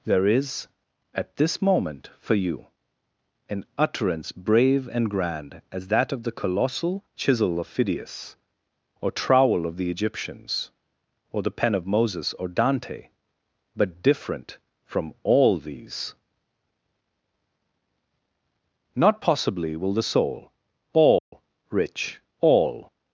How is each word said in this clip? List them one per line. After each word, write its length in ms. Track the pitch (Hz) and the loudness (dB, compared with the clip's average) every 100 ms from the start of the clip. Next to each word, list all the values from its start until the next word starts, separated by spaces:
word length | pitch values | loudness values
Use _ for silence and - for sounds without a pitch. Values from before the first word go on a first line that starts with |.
There 220 | - 95 | 2 2
is 420 | 98 120 143 - - _ _ _ _ | 4 2 0 -10 -14 _ _ _ _
at 220 | - - | -8 -8
this 260 | - 160 - | -2 -2 0
moment 480 | 196 175 85 69 - - | 0 2 0 -8 -18 -20
for 160 | - | -2
you 340 | 107 90 67 - _ _ _ _ _ _ _ _ | 0 0 -4 -12 _ _ _ _ _ _ _ _
an 160 | 98 - - | -8 -8 -4
utterance 540 | 151 - 101 82 82 | -4 0 -2 -2 -8
brave 560 | - 95 110 131 135 127 | -8 2 4 4 0 -2
and 240 | 120 113 | -4 -2
grand 500 | 101 87 80 71 80 _ | -2 -2 -6 -10 -16 _
as 160 | 92 92 | -10 0
that 240 | 110 131 | 0 0
of 100 | 127 | -4
the 80 | 117 | -6
colossal 720 | - 95 92 127 - 170 196 _ - | -4 -2 0 -2 -2 -4 -4 _ -2
chisel 420 | - 120 101 85 | 0 2 2 0
of 80 | 85 | -4
Phidias, 680 | - 107 78 - - - - _ _ _ _ _ _ | -2 0 -2 -6 -14 -16 -20 _ _ _ _ _ _
or 100 | 101 | -6
trowel 560 | - - 131 131 95 82 | -4 2 4 4 2 -2
of 100 | 87 | -4
the 140 | 90 | -4
Egyptians, 800 | 87 107 - - 57 - - - _ _ _ _ _ _ | -2 -4 -4 -12 -12 -10 -10 -10 _ _ _ _ _ _
or 100 | 107 | -4
the 80 | 98 | -4
pen 240 | - 120 | -2 0
of 120 | 101 87 | 0 0
Moses 460 | 104 117 92 76 | 0 0 -2 -8
or 120 | - 90 | -6 -4
Dante, 640 | 87 123 135 - 62 - _ _ _ _ _ _ | 0 0 0 -4 -12 -14 _ _ _ _ _ _
but 280 | 107 101 85 | 0 0 2
different 560 | 113 143 - 73 62 - _ _ | 2 2 -2 -8 -8 -20 _ _
from 280 | _ 98 80 - | _ -4 -4 -4
all 340 | 98 131 127 90 | 2 4 6 2
these. 560 | 73 65 - - - - _ _ _ _ _ _ _ _ _ _ _ _ _ _ _ _ _ _ _ _ _ _ _ _ _ _ _ | -4 -12 -14 -12 -14 -16 _ _ _ _ _ _ _ _ _ _ _ _ _ _ _ _ _ _ _ _ _ _ _ _ _ _ _
Not 280 | 123 180 208 | 2 4 4
possibly 560 | - 147 - 90 80 80 | 0 0 0 -2 -4 -2
will 160 | 95 | -2
the 100 | 104 | -2
soul, 480 | - 139 76 64 - _ _ _ _ | 0 0 0 -4 -14 _ _ _ _
all 480 | 160 151 107 _ - _ _ _ | 4 6 6 _ -20 _ _ _
rich, 500 | 101 82 - - - _ _ | -2 -2 -4 -10 -12 _ _
all 540 | 165 117 76 58 - _ _ | 4 4 2 -4 -16 _ _